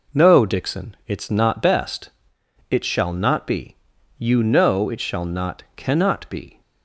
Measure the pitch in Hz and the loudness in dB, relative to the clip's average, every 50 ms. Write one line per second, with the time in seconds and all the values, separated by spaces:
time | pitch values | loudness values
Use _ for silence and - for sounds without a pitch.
0 | _ _ - 139 160 185 180 143 110 92 104 92 - - - 95 90 90 - _ | _ _ 2 4 6 8 8 6 6 4 0 -4 -4 -6 -10 -10 -12 -12 -14 _
1 | _ - 104 92 - - 107 101 113 113 - 113 - 175 190 120 - - - - | _ -6 -6 -6 -4 -2 0 2 2 2 0 0 0 0 2 0 -2 -6 -12 -14
2 | - - _ _ _ _ _ _ _ _ _ _ _ _ 127 123 - - - 117 | -14 -20 _ _ _ _ _ _ _ _ _ _ _ _ -2 -2 -2 -2 -2 -2
3 | 92 87 87 90 98 123 151 - - - 113 82 62 - - _ _ _ _ _ | -2 -2 -2 -2 0 0 0 -2 -2 -4 -4 -4 -4 -12 -20 _ _ _ _ _
4 | _ _ _ _ 123 117 123 120 110 110 120 165 190 143 95 98 107 - 113 107 | _ _ _ _ 0 2 2 2 2 4 4 4 4 4 2 0 -2 -2 -4 -6
5 | - - - 90 87 87 85 90 92 90 - - - _ _ - - - 139 160 | -8 -6 -6 -4 -4 -4 -4 -4 -4 -6 -6 -10 -20 _ _ -8 -4 -2 0 0
6 | 185 202 127 - - - 98 76 - 71 - _ _ _ _ _ | 0 0 -2 -4 -8 -10 -10 -10 -10 -14 -20 _ _ _ _ _